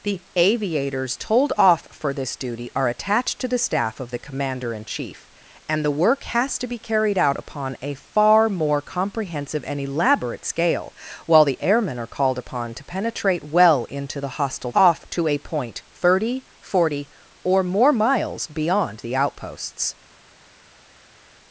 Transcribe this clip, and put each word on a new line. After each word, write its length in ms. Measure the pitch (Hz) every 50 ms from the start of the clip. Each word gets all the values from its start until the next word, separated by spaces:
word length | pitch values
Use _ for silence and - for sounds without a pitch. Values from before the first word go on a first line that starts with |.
| -
The 200 | 208 202 180 _ _ _
aviators 800 | 180 175 190 233 226 214 180 160 143 135 139 131 131 131 123 -
told 380 | - - - 214 247 285 285 - -
off 280 | 185 190 170 - - -
for 220 | - - - 143 139
this 220 | 151 135 - -
duty 360 | - 135 123 117 113 120 117 -
are 120 | 135 135
attached 520 | 123 120 - - 196 202 233 254 - - -
to 80 | -
the 120 | 233 247 240
staff 400 | - - - 139 120 113 - -
of 100 | 127 127
the 80 | 123
Commander 560 | 120 - - 135 135 139 135 131 127 123 117 113
in 120 | 107 107
Chief, 460 | - - - 135 101 - - - _ _ - - - - - _ -
and 160 | 156 156 151
the 60 | 151
work 320 | 143 147 170 214 277 - -
has 340 | - - 233 254 277 -
to 100 | - -
be 120 | 226 247 226
carried 400 | - - 220 214 220 214 202 190
out 180 | 160 143 143
upon 400 | - - - - 147 139 131 131 - -
a 100 | 143 143
far 560 | - - _ _ 214 208 214 214 220 220 220
more 320 | 202 175 156 147 147 147
comprehensive 840 | - - - 180 190 202 - 226 214 175 170 147 143 - - 147 -
and 160 | - 143 143
elaborate 640 | 139 139 139 147 180 240 285 202 131 120 110 - -
scale, 520 | - - - 170 175 147 107 - 57 - - - - - - -
while 180 | - 165 156 151
the 160 | 143 127 -
airmen 380 | - 165 208 240 226 165 123 123
are 80 | 117
called 320 | - - - 143 131 127 127
upon 340 | - - 139 123 120 117 113
to 80 | - -
penetrate 600 | - - 190 208 233 226 - - 196 180 170 -
well 400 | 151 147 175 180 175 151 127 117
into 340 | - - 139 139 135 - 143
the 180 | 139 131 -
hostile 340 | - 143 135 - - - 123 120
off 280 | - 190 180 160 - - -
to 160 | - 175 165
a 140 | 156 147 139
point 420 | - - 170 151 127 117 - - - _
thirty, 540 | _ - - 175 185 190 214 233 254 262 - _ _ _
forty, 500 | - - - 185 170 160 151 143 143 - - - - _ _ _
or 220 | _ 185 185 190 185
more 300 | 180 185 202 240 294 285
miles 540 | 214 208 247 277 208 127 101 85 113 -
beyond 520 | - 147 156 151 160 180 208 170 110 104 110
the 160 | - 117 123
outposts. 800 | 131 143 139 - - - 87 73 - - - - - - - - _ - - - - _ - - _ - - - _ _ - _ - - - _ - - _ - - _ - _ - _ _